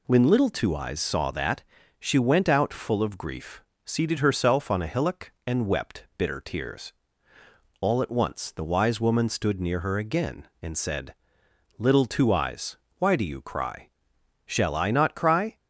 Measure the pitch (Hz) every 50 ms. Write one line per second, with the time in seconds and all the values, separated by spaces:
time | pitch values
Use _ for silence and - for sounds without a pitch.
0 | _ - 127 123 120 139 196 247 285 233 - - - 92 78 73 67 62 71 76
1 | - - - 85 73 67 64 69 69 78 131 - _ _ _ - _ _ _ _
2 | - - - 139 120 120 147 185 196 - 147 139 147 - - - - - 113 101
3 | 107 107 101 92 - 78 65 64 - - - - _ _ _ _ _ - - -
4 | 165 156 165 139 143 143 131 - - 123 127 143 - - 104 92 85 78 - 123
5 | 147 175 185 _ - - _ _ _ 123 123 127 117 98 95 71 - _ - -
6 | - _ _ - 95 - 69 67 - - - 78 65 58 50 - - - _ _
7 | _ _ _ _ _ _ _ - - - _ _ _ _ _ _ - 101 113 127
8 | 123 - 120 123 107 - - - - - _ - 82 80 87 92 107 120 113 101
9 | 113 113 117 117 117 113 - - - 107 101 92 90 87 90 87 85 98 95 104
10 | 107 110 135 170 156 78 58 - - _ _ _ - 82 80 - - 82 76 69
11 | 65 69 - _ _ _ _ _ _ _ _ _ _ _ _ - 104 127 135 139
12 | 131 113 - - 135 113 98 82 69 64 60 - - - - _ _ _ _ _
13 | 180 196 190 135 104 78 69 65 - - - 71 64 58 - - - _ _ _
14 | _ _ _ _ _ _ _ _ _ - - - 101 80 71 78 87 98 117 139
15 | 151 - _ - - 160 160 175 208 220 - _ _